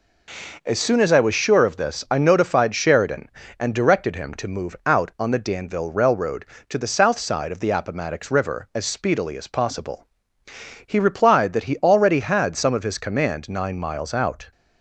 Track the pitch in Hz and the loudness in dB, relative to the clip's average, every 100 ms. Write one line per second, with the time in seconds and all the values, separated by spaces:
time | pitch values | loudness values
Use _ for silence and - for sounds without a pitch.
0 | _ _ - - - - - 113 - 240 | _ _ -20 -18 -18 -12 -6 -4 2 2
1 | 190 156 110 - - 202 113 82 76 - | 6 6 4 0 4 4 4 0 -6 -6
2 | - 135 151 180 165 131 117 - 160 135 | -4 2 4 4 4 2 0 0 4 4
3 | 95 69 - - - - 120 117 123 190 | 4 -4 -12 -20 -20 -6 -4 0 2 2
4 | - 90 71 - 101 98 90 - - 135 | 0 -6 -10 -10 -8 -6 -8 -6 0 0
5 | 85 - 113 123 107 92 90 87 82 87 | 0 -4 -2 -2 -2 -6 -6 -6 -4 2
6 | 127 107 82 65 - - _ 135 117 - | 2 2 -2 -6 -12 -20 _ -6 -4 2
7 | 202 233 - 85 76 90 107 95 - 87 | 2 2 -4 -4 -4 -4 -2 -2 -4 -8
8 | 82 78 - 139 92 62 - - - - | -8 -8 -2 -2 0 -8 -8 -8 -6 -6
9 | 202 135 82 67 - - 117 - 73 - | -2 -2 -4 -8 -8 -4 -4 -4 -10 -14
10 | _ _ _ _ - - - - _ 208 | _ _ _ _ -20 -20 -20 -20 _ 0
11 | 196 185 233 180 101 107 - - 165 208 | 0 4 4 4 2 -2 -4 0 4 6
12 | 202 156 123 202 110 82 135 120 107 90 | 4 2 0 0 0 0 0 0 -4 -6
13 | - 113 143 78 - 98 95 92 82 76 | -4 -2 -2 -4 -6 -6 -4 -4 -6 -6
14 | 78 120 107 - - _ _ _ | -6 -2 -4 -4 -18 _ _ _